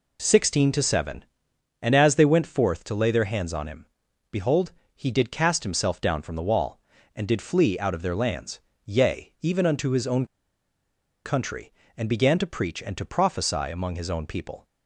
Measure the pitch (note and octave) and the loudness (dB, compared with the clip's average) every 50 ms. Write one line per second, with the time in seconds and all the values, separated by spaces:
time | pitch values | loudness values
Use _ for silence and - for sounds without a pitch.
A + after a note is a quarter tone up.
0 | _ _ _ _ - - - G#3+ - - - D3 C#3 C#3 C3+ D3 C#3 - - E2+ | _ _ _ _ 2 4 4 4 4 4 2 2 2 2 2 0 0 0 0 0
1 | D2 D2 C2 - - _ _ _ _ _ _ _ _ _ _ _ - A#2 C3 C#3 | 0 -2 -10 -12 -16 _ _ _ _ _ _ _ _ _ _ _ 0 2 6 6
2 | D3 D3+ C#3 - D#3 C#3+ D#3 E3+ D#3 - - - B2 F#2+ E2 - - - A2 G#2 | 6 6 6 6 6 6 6 2 2 0 0 0 2 2 0 -2 -6 -6 -2 0
3 | A2 A#2 A2 A#2 G#2+ F#2+ A2+ G#2 F2+ E2 E2 D2+ D2+ D#2 D2 D2+ - _ _ _ | 0 2 2 2 0 0 -2 -4 -4 -4 -4 -6 -6 -6 -10 -14 -18 _ _ _
4 | _ _ _ _ _ _ - G#2 F2+ A#2+ C#3+ F3 F#3 - _ _ _ _ _ _ | _ _ _ _ _ _ -8 -4 0 2 2 2 0 -2 _ _ _ _ _ _
5 | - C3+ A2 B2+ A#2+ - - - D#3+ E3+ E3 - - G#2 E2+ - - F#2+ F2 - | -6 0 0 0 0 0 0 0 0 0 0 0 -4 -4 -4 -2 -2 -2 -2 0
6 | - F#2+ D#2+ D2+ - - E2 D#2+ E2+ F#2+ A2 G2 C#2+ - - _ _ _ _ _ | -2 -2 -2 -2 -6 -6 -8 -6 -2 0 0 0 0 -4 -8 _ _ _ _ _
7 | _ _ _ - G#2+ G2 A#2 G#2 - - - F#3 E3+ A2+ F2+ - G2 G2 F2+ D#2+ | _ _ _ -8 -2 -2 -2 -2 -2 -2 2 2 2 2 2 0 -2 -4 -4 -2
8 | F2+ F2+ F2 F#2+ A#2+ A#2+ F2 C2 A#1+ - - - _ _ _ _ _ - G2+ A#2+ | -2 -2 -2 0 -2 -2 -2 -6 -10 -14 -16 -16 _ _ _ _ _ -4 2 2
9 | C3 F#2+ C#2 C2+ - _ _ _ - D#3+ F3+ F#3 F3+ E3 D3+ C3+ - C3+ B2+ B2+ | 2 2 0 -4 -12 _ _ _ -4 -2 0 0 0 0 0 0 -2 0 0 0
10 | A2+ B2+ B2+ C3 C3 - _ _ _ _ _ _ _ _ _ _ _ _ _ _ | 0 0 0 0 -2 -2 _ _ _ _ _ _ _ _ _ _ _ _ _ _
11 | _ _ _ _ _ - D3+ C3 A#2 - - - - - _ _ _ _ _ - | _ _ _ _ _ -2 -2 -2 -2 -4 -8 -10 -12 -16 _ _ _ _ _ -6
12 | A2+ G#2+ A#2 G#2 C3 C3 D#3+ F3+ G3+ E3+ - - G#2 E2+ - - - G#2+ F#2+ - | -2 -2 0 2 4 4 4 2 0 -4 -2 -4 -4 -4 -4 -8 -8 -8 -6 -6
13 | F#2+ - - - F#3 F#3 - - - - - D2+ C#2+ C#2 E2 F2 F#2 F2+ F2 E2+ | -8 -4 0 0 0 2 0 -2 -4 -2 -2 -2 -4 -4 -4 -4 -4 -4 -4 -4
14 | E2+ F2 F2 E2 D#2 - - F#2 - - - - _ _ _ _ _ | -4 -4 -4 -4 -4 -6 -8 -8 -8 -8 -14 -14 _ _ _ _ _